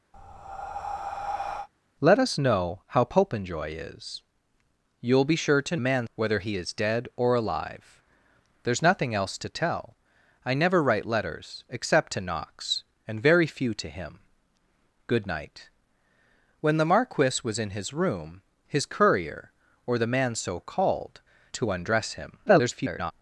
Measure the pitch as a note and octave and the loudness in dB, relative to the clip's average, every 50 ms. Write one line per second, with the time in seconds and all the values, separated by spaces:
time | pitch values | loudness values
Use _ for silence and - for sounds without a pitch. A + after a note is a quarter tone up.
0 | _ _ - - - - - - - - - - - - - - - - - - | _ _ -20 -20 -20 -20 -20 -18 -16 -14 -12 -12 -10 -10 -10 -8 -8 -8 -8 -6
1 | - - - - - - - - - - - - - _ _ _ _ _ _ _ | -8 -8 -8 -6 -6 -6 -4 -4 -4 -6 -6 -8 -10 _ _ _ _ _ _ _
2 | C#3 D#3 G3+ - - - - - C#3 C3 A2 F#2+ F2+ F2 F2+ - _ _ - C3+ | 4 4 4 4 2 -2 -2 -2 0 2 2 2 0 -4 -8 -10 _ _ 2 2
3 | A#2+ - - F#3+ G3 - - G#2 F#2+ F2+ E2+ D#2 D2+ D#2 D#2 E2 - - - - | 2 4 4 2 2 2 -2 -8 -6 -6 -6 -6 -6 -6 -8 -8 -10 -12 -14 -16
4 | - - - - _ _ _ _ _ _ _ _ _ _ _ _ _ _ _ _ | -16 -16 -16 -16 _ _ _ _ _ _ _ _ _ _ _ _ _ _ _ _
5 | - A#2+ B2+ C3+ C#3 C#3 E3 D#3 - - D3 C#3 C#3 - F3 D#3+ A#2+ C3 C3+ C3 | 0 4 4 4 6 4 2 0 2 2 2 2 2 0 -4 -2 0 0 0 0
6 | A#2 A2+ _ - A2 G#2+ A2 G2+ F2+ G#2+ G#2 F#2 E2+ - - - G#2+ G#2+ A2 A#2+ | -2 -4 _ -2 0 0 0 0 0 -2 -4 -4 -6 -6 -4 -2 0 0 0 -2
7 | A#2+ - _ - B2 B2 B2 A#2+ A2+ G2 E2 D2+ - - - - _ - - _ | -4 -6 _ 0 2 2 2 2 2 0 -2 -2 -4 -6 -10 -14 _ -20 -20 _
8 | _ _ _ _ _ _ _ _ _ _ _ _ _ A#2+ B2 - D#3+ E3+ F#3 - | _ _ _ _ _ _ _ _ _ _ _ _ _ -2 0 4 4 4 4 4
9 | D#3 B2+ A2 G2+ G2 - - - - G2+ _ - D#3+ E3+ A#2+ F2 - - _ _ | 0 -2 0 0 -2 -2 -4 -8 -8 -8 _ -4 -2 -2 -2 -4 -8 -12 _ _
10 | _ _ _ _ _ _ _ _ _ B2 C3 C#3 D#3+ F#3 F#3+ F3 D3 C3 A2 G2+ | _ _ _ _ _ _ _ _ _ -2 0 2 2 4 4 4 4 4 2 2
11 | - G#2+ A2+ A2 F#2+ E2+ D#2 - - - - - - _ - A#2+ - - - C3+ | 0 0 -2 -2 -2 -2 -8 -8 -12 -16 -16 -18 -14 _ -12 -10 0 4 4 4
12 | - - - A#2 F#2+ F2+ E2 D#2 - - _ - - - - - _ _ _ _ | 4 2 -8 -6 -4 -4 -4 -4 -6 -8 _ -14 -6 -4 -4 -4 _ _ _ _
13 | _ - G#2+ G#2+ G#2+ D3 E3+ F3 E3+ C#3+ - - C3+ A#2+ G#2 - - D#2+ D2 F2+ | _ -8 -8 2 6 6 6 6 4 2 0 -4 -2 -2 -2 -4 -8 -10 -10 -10
14 | E2+ D2 C2+ - _ _ _ _ _ _ _ _ _ _ _ _ _ _ _ _ | -10 -10 -12 -16 _ _ _ _ _ _ _ _ _ _ _ _ _ _ _ _
15 | _ - A#2+ A#2 G2 G2 D#2+ D#2 D2 - _ - - - _ _ _ _ _ _ | _ 0 0 0 0 -2 -6 -6 -6 -10 _ -20 -20 -20 _ _ _ _ _ _
16 | _ _ _ _ _ _ _ _ _ _ _ _ - D3+ D#3 D#3 D#3 D#3+ F3+ A3 | _ _ _ _ _ _ _ _ _ _ _ _ 0 2 2 4 4 4 4 2
17 | B3+ - - - C#3 C3 - - - A#2 G#2 A2 A2 G2+ F#2+ G#2+ F#2+ - C3 D3+ | 2 0 2 2 2 2 2 -2 -4 -4 -4 -2 -4 -4 -6 -8 -8 -6 -4 -2
18 | F#3 F3+ A2+ F2 D2+ D#2 F2 G2 _ _ _ _ _ _ - C#3+ - _ - - | -2 -2 -2 -4 -8 -12 -14 -18 _ _ _ _ _ _ -2 -2 -2 _ 2 4
19 | G#3 G3+ C#3+ G2 E2+ D2 - - - - _ _ _ _ _ _ _ - B2 A#2 | 6 6 6 2 0 -6 -10 -12 -16 -20 _ _ _ _ _ _ _ -2 0 0
20 | A2+ A2+ B2 C3 C3 B2 A2+ - - - F2+ F2 _ - - - F#3+ D#3 F#2 - | 0 0 2 0 0 0 -2 -4 -4 -6 -6 -6 _ -6 -2 2 2 2 2 0
21 | - - _ - _ _ _ _ _ _ - - B2 G#2+ F#2 F2+ F2 F2 A2+ A2 | -4 -10 _ -20 _ _ _ _ _ _ -6 -4 -2 -2 -2 -4 -2 0 0 0
22 | - - - - D2 D2 - _ _ - G3 - B2 B2 - - C#3 G#2+ E2 - | 0 -2 -10 -12 -12 -14 -16 _ _ 6 6 6 6 2 -2 -4 -6 -6 -4 -4
23 | F2 E2 - _ | -6 -6 -6 _